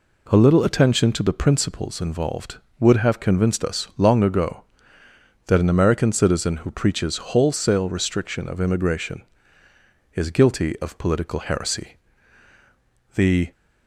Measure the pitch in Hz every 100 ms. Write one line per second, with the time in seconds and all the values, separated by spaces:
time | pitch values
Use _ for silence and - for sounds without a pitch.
0 | _ _ - 104 123 160 - - 131 120
1 | 113 - 110 - - 143 - - 101 -
2 | 85 80 80 - - - _ _ 113 117
3 | 117 110 - 92 110 - - - - -
4 | 101 120 98 95 82 - _ _ _ _
5 | - _ _ _ - 90 87 90 98 117
6 | 113 - 98 87 87 82 - - 104 -
7 | 82 - - 120 147 - - 98 92 92
8 | - 104 - - 87 87 92 92 90 80
9 | - - _ _ _ _ _ _ _ _
10 | _ - 82 82 131 - 80 - - -
11 | 90 80 82 80 - 80 - - - _
12 | _ _ _ _ _ _ _ _ _ _
13 | _ - 95 90 85 _ _ _